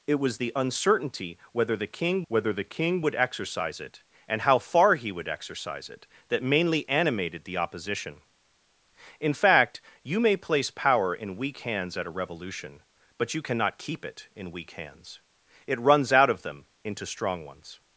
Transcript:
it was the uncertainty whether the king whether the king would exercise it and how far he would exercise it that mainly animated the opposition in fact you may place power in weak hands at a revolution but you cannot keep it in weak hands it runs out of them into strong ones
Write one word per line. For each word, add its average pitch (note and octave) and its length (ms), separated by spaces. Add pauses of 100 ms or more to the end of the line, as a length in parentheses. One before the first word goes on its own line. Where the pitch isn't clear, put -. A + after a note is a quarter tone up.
it D3 80
was C3+ 240
the A#2+ 180
uncertainty C3 800 (140)
whether A#2 240
the G2+ 120
king F3 400
whether A2 260
the F#2+ 120
king E3+ 380
would D3+ 140
exercise F#2 640
it - 240 (240)
and G#2+ 140
how C3 160
far F3 380
he A#2 160
would E2 160
exercise - 640
it - 160 (220)
that A#2+ 160
mainly D#3 440
animated G#2+ 580
the F2+ 120
opposition E2+ 600 (1040)
in D3 140
fact D#3+ 460 (240)
you E3+ 160
may A3 160
place D3+ 340
power G#2+ 440
in G2 240
weak C3+ 220
hands G2 360
at F2 100
a E2+ 60
revolution F2 680 (360)
but B2+ 160
you D#3 80
cannot A2+ 360
keep - 260
it - 320
in F#2 160
weak F2 200
hands D#2+ 480 (460)
it B2+ 140
runs C#3 320
out C3+ 180
of G2 120
them D2 240 (180)
into G#2 220
strong F2+ 380
ones C#2+ 360 (160)